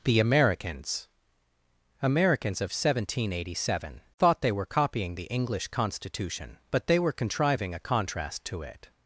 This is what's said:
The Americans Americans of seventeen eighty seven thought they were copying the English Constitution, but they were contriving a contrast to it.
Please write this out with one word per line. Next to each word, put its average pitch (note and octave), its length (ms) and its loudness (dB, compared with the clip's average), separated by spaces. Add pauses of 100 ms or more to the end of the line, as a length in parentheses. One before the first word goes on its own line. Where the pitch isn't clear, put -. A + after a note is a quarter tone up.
The A2+ 160 4
Americans G#2+ 880 2 (920)
Americans C#3 580 2
of G2 140 -2
seventeen A#2+ 580 0
eighty F2 380 -4
seven D#2 320 -4 (160)
thought E3+ 240 4
they B2 120 0
were G2 120 -2
copying G#2+ 520 -2
the F2 120 -8
English A#2+ 400 -2
Constitution, - 880 -4 (140)
but - 160 -2
they E3+ 140 4
were E3+ 240 -2
contriving A2+ 500 0
a E2+ 60 -8
contrast F#2 640 -4
to F2 160 -8
it. - 280 -14 (160)